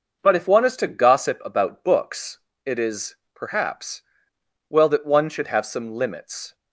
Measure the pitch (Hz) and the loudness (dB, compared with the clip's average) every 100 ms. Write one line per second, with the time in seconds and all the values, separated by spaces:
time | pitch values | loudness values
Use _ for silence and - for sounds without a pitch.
0 | _ _ 196 180 180 208 247 247 190 - | _ _ 0 2 4 4 4 -2 -6 4
1 | 123 135 - 123 - 104 98 - 180 170 | 4 4 2 -6 -4 -2 -2 -2 0 0
2 | - - - - _ _ 135 120 113 104 | 0 -14 -14 -18 _ _ -8 -4 -4 -6
3 | - _ _ _ - 208 113 - - - | -12 _ _ _ -6 -4 -4 -8 -14 -16
4 | _ _ _ _ _ _ _ 151 156 147 | _ _ _ _ _ _ _ 2 4 2
5 | 147 147 156 - 143 110 - - 117 110 | 2 2 2 -6 -2 -2 -2 -10 -8 -6
6 | 127 82 - - - _ _ | -6 -6 -14 -16 -16 _ _